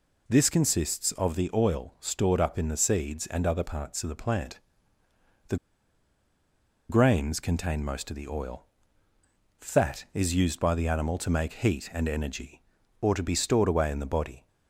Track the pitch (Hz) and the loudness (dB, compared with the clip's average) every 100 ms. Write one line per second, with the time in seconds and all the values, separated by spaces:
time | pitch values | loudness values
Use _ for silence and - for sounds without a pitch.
0 | _ _ - 120 - 170 147 - 78 - | _ _ 2 4 4 2 2 0 -2 -4
1 | - - 92 80 92 107 113 73 64 _ | -6 0 -2 0 0 2 2 0 -6 _
2 | - - 95 90 82 - 80 76 - 101 | -10 0 2 4 2 0 -4 0 2 0
3 | 71 76 - 85 87 82 82 80 69 - | -2 -8 -6 -2 0 0 -2 -6 -6 -8
4 | 80 73 - 110 64 - _ _ _ _ | -8 -6 -4 -4 -4 -14 _ _ _ _
5 | _ _ _ _ _ 92 _ _ _ _ | _ _ _ _ _ -6 _ _ _ _
6 | _ _ _ _ _ _ _ _ - 113 | _ _ _ _ _ _ _ _ 0 4
7 | 127 90 73 80 - 87 90 76 73 67 | 6 6 2 -4 -2 0 0 -2 -4 -6
8 | - 71 69 76 64 62 _ _ _ _ | -8 -10 -8 -6 -6 -10 _ _ _ _
9 | _ _ _ _ _ _ - 147 82 - | _ _ _ _ _ _ 0 2 2 -4
10 | - 104 90 90 90 - 85 82 80 80 | -8 -2 0 4 2 2 0 2 0 0
11 | 78 85 - 80 80 - 117 71 - 85 | 0 -2 0 0 0 0 0 0 -6 -4
12 | 78 76 73 - 71 - _ _ _ _ | -2 -2 -4 -8 -14 -18 _ _ _ _
13 | 107 98 85 85 - 123 92 80 78 71 | 0 0 0 -2 2 4 4 4 2 -2
14 | 69 80 73 65 _ _ | -2 -2 -4 -10 _ _